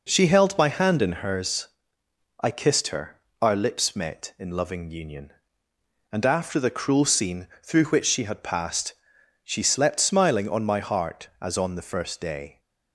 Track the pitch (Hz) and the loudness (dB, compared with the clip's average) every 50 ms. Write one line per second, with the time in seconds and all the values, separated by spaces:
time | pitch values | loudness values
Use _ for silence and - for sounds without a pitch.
0 | _ - - - 190 156 185 196 196 190 - - 151 147 - - 185 190 180 143 | _ 0 2 4 4 6 6 6 6 4 4 2 2 2 2 2 2 2 4 4
1 | 107 87 85 - - 98 98 92 92 - - - - - _ _ _ _ _ _ | 2 0 0 -4 -4 -4 -4 -4 -4 -4 -6 -6 -8 -10 _ _ _ _ _ _
2 | _ _ _ _ _ _ _ - - 120 - - - 151 139 - - - - 73 | _ _ _ _ _ _ _ -2 -2 -2 -2 2 2 2 2 2 -2 -2 -6 -6
3 | 76 - - _ _ _ _ _ 113 113 101 101 104 123 - - - - - 104 | -8 -10 -16 _ _ _ _ _ 2 4 4 4 0 -2 0 -2 -4 -4 -2 -4
4 | 85 78 - - - - _ - 98 90 85 90 87 85 92 87 85 82 80 82 | -6 -6 -6 -10 -14 -16 _ -12 -10 -6 -4 -4 -4 -4 -6 -8 -8 -10 -10 -10
5 | 80 78 73 71 71 71 - _ _ _ _ _ _ _ _ _ _ _ _ _ | -10 -10 -12 -12 -14 -16 -20 _ _ _ _ _ _ _ _ _ _ _ _ _
6 | _ _ - 107 104 127 147 165 165 - - 160 127 120 - - - - 139 139 | _ _ -4 0 2 2 2 2 -2 -2 -2 0 0 0 -2 -2 0 2 4 4
7 | 147 143 - - 110 90 90 90 90 _ - - _ - - 160 156 - 156 147 | 4 4 2 0 0 -2 -4 -8 -10 _ -20 -20 _ 2 2 2 4 4 2 2
8 | - - - - 113 98 104 - - - 92 85 85 85 - - - - - _ | 2 0 -2 -2 -2 -4 -6 -8 -4 -4 -4 -2 -2 -4 -4 -6 -6 -6 -12 _
9 | _ _ _ _ _ _ _ _ _ - - 110 104 - - 127 139 151 - - | _ _ _ _ _ _ _ _ _ -8 -6 -2 0 0 2 2 2 0 2 0
10 | - - 196 190 190 170 123 101 101 98 87 110 110 104 104 101 95 - 107 95 | 0 2 4 4 4 4 2 2 0 -2 -2 -2 0 0 0 0 0 -2 -2 -2
11 | 85 80 - - - - _ _ - 92 - 101 92 92 90 87 - - - 92 | -2 -4 -6 -12 -20 -20 _ _ -6 -4 -2 -2 -2 -2 -4 -8 -8 -4 -4 -4
12 | 85 - - - 87 82 76 71 71 73 _ _ _ _ _ _ _ _ | -4 -4 -8 -6 -6 -6 -6 -6 -8 -12 _ _ _ _ _ _ _ _